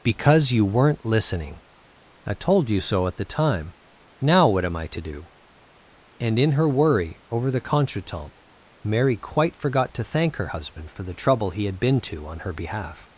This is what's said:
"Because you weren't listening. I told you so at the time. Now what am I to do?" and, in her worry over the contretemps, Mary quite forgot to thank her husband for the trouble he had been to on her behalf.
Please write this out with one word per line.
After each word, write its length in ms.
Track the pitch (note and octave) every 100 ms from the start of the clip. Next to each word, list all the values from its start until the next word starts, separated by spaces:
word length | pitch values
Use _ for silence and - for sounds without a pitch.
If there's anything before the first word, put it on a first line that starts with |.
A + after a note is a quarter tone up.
"Because 480 | A#2+ - C#3+ D#3+ C#3
you 140 | A#2+
weren't 400 | G2+ A2 D3 C#3+
listening. 560 | A2+ A2 - F2+ D2 C#2 _ - _ _ - -
I 80 | -
told 360 | G2+ - G3 B2
you 100 | G2+
so 280 | - G2 F#2
at 100 | -
the 80 |
time. 500 | G2 - G#2+ F2+ D#2+ - _ _ - -
Now 280 | C#3 F#3 C#3+
what 180 | F#2+
am 100 | F2+
I 120 | E2+ D#2+
to 140 | -
do?" 260 | D#2 D2 E2 _ _ - - _ - - - -
and, 160 | A#2 A2+
in 140 | D3+
her 180 | C#3+ D#3+
worry 500 | C3 D#3 A2+ E2 - _
over 180 | A#2 C3
the 100 | B2+
contretemps, 760 | - D3 C#3 G#2 - E2 D2+ - _ - - -
Mary 340 | G#2 A2 C3+ A#2
quite 380 | - - E3
forgot 360 | - D3 C3 B2+
to 80 | -
thank 320 | A2 D3+ E3
her 140 | - F#2+
husband 440 | E2 D#2+ - D#2+
for 120 | -
the 100 | F#2
trouble 380 | F2 - B2+ G2+
he 140 | F2+
had 140 | G2+ F#2
been 220 | B2 C3+
to 260 | - D#2 D2+
on 120 | D#2+
her 120 | G2
behalf. 560 | E2 E2 G#2+ E2+ E2 -